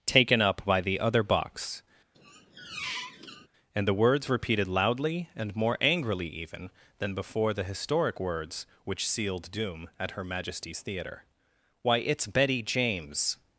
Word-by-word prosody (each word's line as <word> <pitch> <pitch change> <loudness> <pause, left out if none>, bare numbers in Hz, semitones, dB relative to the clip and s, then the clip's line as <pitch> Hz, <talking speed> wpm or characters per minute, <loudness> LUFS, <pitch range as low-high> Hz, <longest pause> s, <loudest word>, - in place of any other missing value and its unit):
taken 125 -3 +8
up 100 -2 +3
by 95 -1 +4
the 95 +1 0
other 115 0 +3
box, - - -1 1.9
and 105 -1 0
the 100 - +4
words 125 +7 +4
repeated 115 -5 +1
loudly 135 - +1
and 110 -1 -6
more 115 +2 +1
angrily 120 - +3
even 85 +3 -10 0.3
than 100 -1 -3
before 110 +3 -1
the 100 -2 -3
historic 125 - -1
words 80 -4 -5 0.2
which - - -2
sealed 90 -5 -2
doom 95 -6 -6
at - - -4
Her 95 - -7
Majesty's 90 -1 -6
Theater: - - -8 0.6
"WHY, 120 -1 +5
IT'S 115 -2 -1
BETTY 130 +3 +3
JAMES!" 105 - 0
105 Hz, 135 wpm, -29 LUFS, 95-120 Hz, 1.9 s, taken